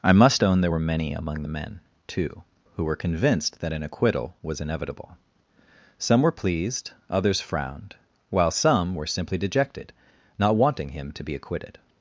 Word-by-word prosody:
I 95 - +7
must 120 +8 +8
own 95 -2 +5
there 90 -1 +2
were 85 -1 0
many 80 -2 -1
among 75 0 -6
the 75 - -7
men, 75 0 -8 0.3
too, - - -5 0.3
who 80 - -3
were 80 0 0
convinced 85 -1 0
that 80 -1 -4
an 80 -1 -4
acquittal 75 - -1
was 80 0 -5
inevitable. 80 0 -7 0.8
Some 120 +2 +4
were 165 +3 +5
pleased, 95 - -3 0.2
others 95 +1 +2
frowned, 70 0 -6 0.3
while - - +3
some 90 +1 +3
were 75 -2 -6
simply 90 +3 -2
dejected, 115 +8 -1 0.4
not 105 +2 +4
wanting 110 - +2
him 70 0 -9
to - - -10
be - - -6
acquitted. - - -8
85 Hz, 170 wpm, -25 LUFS, 75-95 Hz, 0.8 s, must